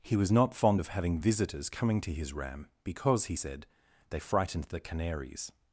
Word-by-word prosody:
He 115 - -1
was 100 -1 +3
not 120 +3 +6
fond 105 -4 +5
of 85 - -4
having 85 -4 -1
visitors 100 -7 +1
coming 110 -3 +1
to 90 - -5
his 75 -3 -6
ram, 70 0 -9 0.2
because, 130 -5 +2
he 85 -4 -5
said, 70 -2 -6 0.4
they - - -5
frightened - - 0
the - - -8
canaries. 80 -5 -6
85 Hz, 190 wpm, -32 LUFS, 75-110 Hz, 0.4 s, not